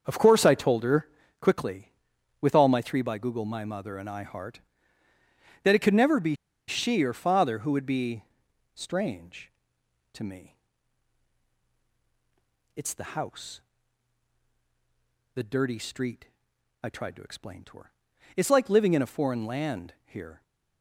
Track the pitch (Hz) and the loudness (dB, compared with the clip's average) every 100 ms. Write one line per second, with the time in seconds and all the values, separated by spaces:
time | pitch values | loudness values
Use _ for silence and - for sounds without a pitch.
0 | - - 220 220 165 139 - 117 120 151 | -8 4 6 8 6 6 2 0 2 0
1 | - _ _ _ - - 113 95 - _ | 0 _ _ _ 0 0 -6 -10 -18 _
2 | _ _ _ _ 147 156 139 123 - 139 | _ _ _ _ 2 6 6 4 0 -4
3 | 120 110 123 117 107 113 107 101 101 98 | -4 -6 -6 -6 -6 -8 -8 -10 -10 -10
4 | 104 101 101 101 98 - _ _ _ _ | -10 -10 -10 -12 -14 -16 _ _ _ _
5 | _ _ _ _ _ _ 196 202 214 208 | _ _ _ _ _ _ 4 4 4 4
6 | 277 285 160 147 _ _ - - - 233 | 4 2 0 -4 _ _ -10 -6 -2 0
7 | 131 113 175 190 151 110 147 139 135 131 | 0 -2 0 2 2 0 -2 -4 -2 -2
8 | 123 117 _ _ _ _ _ - - 175 | -2 -6 _ _ _ _ _ -18 -6 -4
9 | 202 90 85 - - _ _ _ _ _ | -4 -6 -14 -20 -20 _ _ _ _ _
10 | _ - 104 92 - _ _ _ _ _ | _ -12 -10 -10 -20 _ _ _ _ _
11 | _ _ _ _ _ _ _ _ _ _ | _ _ _ _ _ _ _ _ _ _
12 | _ _ _ _ _ _ _ - - - | _ _ _ _ _ _ _ -12 -12 -10
13 | 101 - 123 - - - _ _ _ _ | -8 -6 -8 -10 -18 -20 _ _ _ _
14 | _ _ _ _ _ _ _ _ _ _ | _ _ _ _ _ _ _ _ _ _
15 | _ _ _ - 107 131 135 113 - - | _ _ _ -10 -6 -2 -2 -4 -10 -8
16 | 127 113 - _ _ _ _ _ 117 - | -8 -8 -20 _ _ _ _ _ -12 -10
17 | 104 87 98 - 104 92 92 - - _ | -12 -12 -18 -18 -18 -20 -20 -20 -20 _
18 | _ _ _ - 180 277 - 208 208 160 | _ _ _ -4 4 4 6 4 4 2
19 | 123 - 139 120 110 131 156 107 87 _ | 0 -2 -2 -2 -6 -6 -6 -6 -10 _
20 | _ 107 80 82 _ _ _ _ | _ -14 -14 -18 _ _ _ _